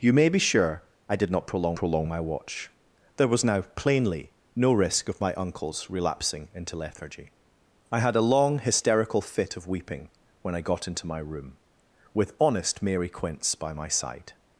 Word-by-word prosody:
You 120 0 +7
may 150 +4 +8
be 195 - +3
sure 80 - +3 0.2
I - - +1
did - - 0
not - - -1
prolong 85 -3 -2
prolong 80 -2 -1
my 80 +1 -4
watch. 80 -1 -6 0.5
There 140 - +5
was 120 -1 +3
now 105 -6 +2
plainly 115 - 0 0.2
no 125 +2 +4
risk 95 -7 +3
of - - -5
my - - 0
uncle's 90 -4 -6
relapsing 85 -4 -2
into 85 -1 -9
lethargy. 80 -2 -11 0.6
I 115 - 0
had 120 +1 +2
a 115 - +5
long 140 +5 +4
hysterical 110 -2 +3
fit - - -3
of 90 - -12
weeping 90 -2 -7 0.3
when 90 - -4
I 85 - -3
got 85 +2 -2
into 90 -1 -5
my 80 -2 -6
room, 75 -4 -11 0.6
with - - 0
honest - - +2
Mary 95 -3 -1
Quince 80 -4 -2
by 80 0 -7
my 75 0 -9
side. - - -2
90 Hz, 180 wpm, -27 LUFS, 80-115 Hz, 0.6 s, may